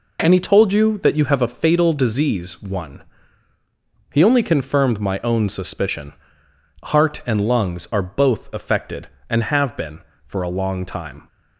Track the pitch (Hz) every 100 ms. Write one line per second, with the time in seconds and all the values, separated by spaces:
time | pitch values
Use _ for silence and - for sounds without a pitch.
0 | _ - 165 180 180 202 214 202 220 214
1 | - 151 143 139 120 - 165 170 170 147
2 | 123 113 151 98 90 - 101 95 78 73
3 | - _ _ _ _ _ _ _ _ _
4 | _ 143 196 254 233 156 - 143 135 101
5 | 101 95 120 117 104 - 87 - 98 -
6 | 71 - _ _ _ _ _ _ - 151
7 | 156 - - 104 104 123 95 87 - 107
8 | 92 - 139 113 - - - 104 - 85
9 | - _ - 117 104 147 139 - 78 80
10 | - _ _ 98 90 90 95 95 90 90
11 | 78 65 - _ _